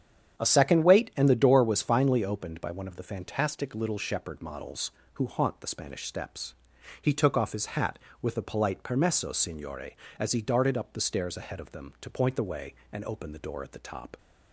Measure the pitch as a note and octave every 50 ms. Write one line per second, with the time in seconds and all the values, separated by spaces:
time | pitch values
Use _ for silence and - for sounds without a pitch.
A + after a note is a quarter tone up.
0 | _ _ _ _ _ _ _ _ A2+ - - D3 C3+ - F3 E3 D#3+ F3 F#3 A3+
1 | A3+ - _ - C#3 C#3 B2+ A#2 C#3 B2 C3+ C3+ B2 A2+ G#2+ - - - A#2+ B2
2 | C#3 C#3 B2+ A#2+ G2+ G2 G#2 G2+ - E2 E2 E2 - F2 E2+ F#2+ F#2+ F#2 F2 F2+
3 | F2+ - G#2 F#2 F2+ - - - D3 D3 - - C#3 C3+ - A2+ A2+ G#2+ G#2+ G2+
4 | - - G#2 F#2 - - D#2 C2+ D#2+ D#2 D2+ C#2+ - C#2 C#2+ - - - _ _
5 | _ _ _ - C3 A#2 - - D3 G2+ - _ - - - - E2 C#2+ C2 -
6 | - - - F#2 D#2+ - _ - - - - _ _ _ _ _ - - - -
7 | - D3+ C#3 - - C#3+ - C3 A2 - - G#2+ - - - D#3 A#2+ - - -
8 | - - - _ - A#2 - A#2 G2 - - G#2+ G#2+ G2 F#2+ - _ - B2 C3
9 | D#3+ F3+ - - - D2+ - - - F2+ E2 D2+ D2 C#2+ C#2 B1+ C2+ C#2 - _
10 | - - - - G#2+ A2 - A#2 G#2 - A#2+ B2 C3 C3+ C3 A#2+ G#2 _ - A2
11 | - - - G2+ F2+ F2 - - - - F#2 F2 D#2 - - D#2+ C#2 C#2 - _
12 | - - - - B2+ C3 C3 - A2+ F#2 E2 D2 C#2 C#2 - - _ _ - G#2
13 | - - A2 - - D2+ D2+ D#2 - D#2 D2 C#2+ C#2 - - - - - - C2
14 | A#1+ - - _ _ _ _ _ _ _